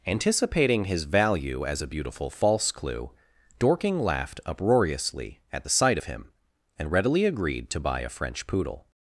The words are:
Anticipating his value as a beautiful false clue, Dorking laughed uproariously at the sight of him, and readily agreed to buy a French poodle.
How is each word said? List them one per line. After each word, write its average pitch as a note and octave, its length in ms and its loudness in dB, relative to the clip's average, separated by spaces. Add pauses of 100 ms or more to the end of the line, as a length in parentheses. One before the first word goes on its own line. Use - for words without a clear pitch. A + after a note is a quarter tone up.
Anticipating D3+ 760 2
his F2+ 180 -2
value D2+ 600 2
as C#2 180 -4
a C#2+ 60 -6
beautiful C#2 440 -6
false G#2+ 400 2
clue, B1 400 -6 (480)
Dorking F3 400 2
laughed D#2 480 -2
uproariously E2 960 0 (120)
at - 120 -6
the - 60 -10
sight B2+ 280 4
of D2+ 100 -2
him, A1+ 240 -10 (500)
and D#2 140 -2
readily C3 320 4
agreed D#2+ 460 -2
to D#2+ 100 -2
buy C2 200 -2
a A#1+ 100 -6
French - 360 -6
poodle. F2 400 -2 (180)